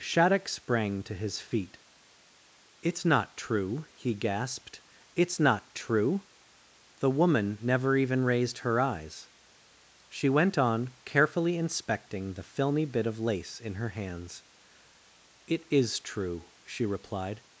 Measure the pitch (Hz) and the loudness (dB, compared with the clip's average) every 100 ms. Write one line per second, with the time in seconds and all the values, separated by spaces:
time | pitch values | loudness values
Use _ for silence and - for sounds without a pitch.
0 | - 170 175 190 - - - 117 104 98 | 0 4 4 4 0 -10 0 0 2 -2
1 | - 95 104 - - 113 90 - _ _ | -6 -6 -6 -6 -4 -4 -4 -14 _ _
2 | _ _ _ _ _ _ _ _ 170 - | _ _ _ _ _ _ _ _ -4 0
3 | 170 135 95 - - 110 95 131 156 - | 4 4 2 -10 -2 0 0 -4 -8 -6
4 | 127 104 113 98 127 - - - - - | -4 0 -2 -2 -4 -8 -14 -20 -20 -20
5 | - - 175 - 143 104 - - - 110 | -8 -2 -2 4 4 4 -2 -14 0 2
6 | 113 196 - _ _ _ _ _ _ _ | 2 0 -6 _ _ _ _ _ _ _
7 | 139 135 175 131 101 104 117 127 131 135 | 0 4 4 4 2 -2 0 2 2 2
8 | 131 131 127 120 123 - 123 117 135 90 | 2 2 2 2 0 -2 0 2 0 -2
9 | 80 - - _ _ _ _ _ _ _ | -10 -14 -20 _ _ _ _ _ _ _
10 | _ - 139 139 185 175 123 113 127 - | _ -2 2 4 4 4 2 2 -4 -10
11 | - 147 151 175 170 170 165 - - 107 | -2 2 2 2 -2 0 -4 -4 -4 -4
12 | - 98 95 92 - - 139 147 156 120 | -4 -8 -6 -8 -10 -2 0 0 0 -2
13 | 110 110 113 98 - - 117 98 113 104 | -2 -2 -2 -2 -6 -12 -10 -6 -6 -6
14 | 95 87 87 - _ _ _ - - _ | -8 -8 -12 -16 _ _ _ -20 -20 _
15 | _ _ _ _ - 160 - 143 117 - | _ _ _ _ -6 -6 2 2 2 -2
16 | - - 92 85 - - - - 110 98 | -8 -6 -4 -6 -10 -20 -16 -4 -2 -4
17 | - 101 95 107 _ _ | -6 -6 -6 -8 _ _